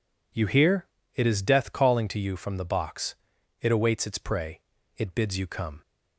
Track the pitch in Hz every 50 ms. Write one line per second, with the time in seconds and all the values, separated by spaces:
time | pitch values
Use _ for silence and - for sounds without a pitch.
0 | _ _ _ _ _ _ _ 113 110 98 - 135 147 175 196 185 - _ _ _
1 | _ _ _ - 120 117 110 98 95 110 135 139 - - - - 139 127 123 120
2 | 110 98 - 107 98 98 95 87 - 104 98 92 90 85 98 90 82 78 - -
3 | - - - _ _ _ _ _ _ _ _ _ - 117 117 107 110 117 113 -
4 | - 110 - - _ - 107 90 80 78 78 _ _ _ _ _ _ _ _ -
5 | 113 92 - - 110 101 95 95 95 87 - - 90 78 73 73 _ _ _ _
6 | _ _ _